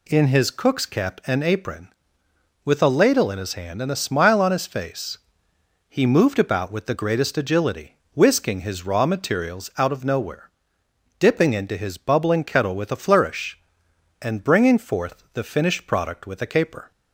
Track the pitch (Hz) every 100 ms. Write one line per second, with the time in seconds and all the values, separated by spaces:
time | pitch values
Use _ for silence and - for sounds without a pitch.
0 | _ 151 143 135 120 - 254 269 - -
1 | 92 - - 131 156 190 190 80 92 _
2 | _ _ _ _ _ _ - 143 147 131
3 | 220 269 120 98 92 - 87 90 131 143
4 | - 139 190 220 190 180 - 120 85 -
5 | - - _ _ _ _ _ _ _ -
6 | 127 139 269 - - 95 92 107 - 120
7 | 104 117 139 - 139 165 151 82 76 _
8 | _ 139 233 269 - 95 95 92 90 98
9 | 139 190 - 98 85 90 - - 135 139
10 | 131 135 95 - - _ _ _ _ _
11 | _ _ 185 - 165 107 98 92 101 87
12 | - 151 165 170 147 135 104 92 104 127
13 | - 190 87 - - - _ _ _ _
14 | _ _ 117 110 117 180 254 240 - 98
15 | 87 - _ - 107 151 160 - - 98
16 | 85 87 - 95 117 156 160 - - _
17 | _